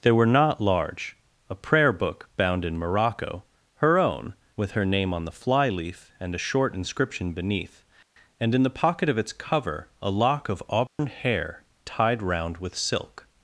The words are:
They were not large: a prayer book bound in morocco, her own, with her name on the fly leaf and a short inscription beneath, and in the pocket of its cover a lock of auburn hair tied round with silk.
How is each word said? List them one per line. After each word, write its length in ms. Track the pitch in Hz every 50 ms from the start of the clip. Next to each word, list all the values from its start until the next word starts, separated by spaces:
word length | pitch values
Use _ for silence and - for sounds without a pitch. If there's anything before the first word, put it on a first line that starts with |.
They 100 | - 120
were 140 | 117 113 117
not 340 | 113 123 139 151 156 - -
large: 560 | 107 101 92 87 78 - - - - - - _ _ _ _ _ _ _
a 60 | 95
prayer 360 | - - - - 156 151 139
book 380 | 101 87 98 82 - - - _ _
bound 300 | - 98 90 90 90 87
in 120 | 85 82
morocco, 680 | 82 85 85 92 104 110 117 107 - - - 82 95 - _ _ _ _ _ _
her 240 | _ - 156 170 185
own, 360 | 180 117 78 58 53 - - _ _ _ _
with 160 | - 104 92
her 140 | - 110 98
name 280 | 95 98 98 95 95 87
on 120 | 85 82
the 60 | 82
fly 380 | - - - 127 131 139 143 127
leaf 420 | 98 87 82 87 90 - - _ _ _
and 140 | 92 90 87
a 60 | 87
short 360 | - - - 135 135 120 -
inscription 580 | 95 90 - - - 135 127 - - 92 87
beneath, 520 | 82 87 87 98 104 92 - - - - _ _ _ _ _ _ _ - _ _ _ _
and 140 | 117 117 120
in 80 | 127
the 80 | 131 131
pocket 380 | - - - 165 175 - 185 151
of 80 | 123 110
its 140 | 104 -
cover 560 | - - - - 160 156 120 85 73 - - _ _ _
a 80 | - 101
lock 380 | 98 101 117 131 147 143 - -
of 140 | 98 90 - -
auburn 380 | 104 107 127 - _ - 151 127
hair 560 | - - - 127 113 87 78 80 - - _ _ _ _ _
tied 380 | - - - 113 113 123 113
round 360 | 104 90 87 82 82 82 85 85
with 180 | 92 90 -
silk. 500 | - - - 123 - - - _ - - _ _ _